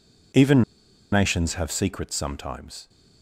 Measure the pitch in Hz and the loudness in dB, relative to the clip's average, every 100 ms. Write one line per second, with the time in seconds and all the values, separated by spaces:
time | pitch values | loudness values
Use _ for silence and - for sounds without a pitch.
0 | _ _ _ 135 135 139 110 _ _ _ | _ _ _ 2 6 4 2 _ _ _
1 | _ 101 98 90 80 - 80 - 98 - | _ 0 0 0 -4 -4 -8 -4 -4 -4
2 | - - 71 71 71 62 - - - _ | -10 -8 -8 -10 -12 -14 -16 -20 -20 _
3 | _ _ | _ _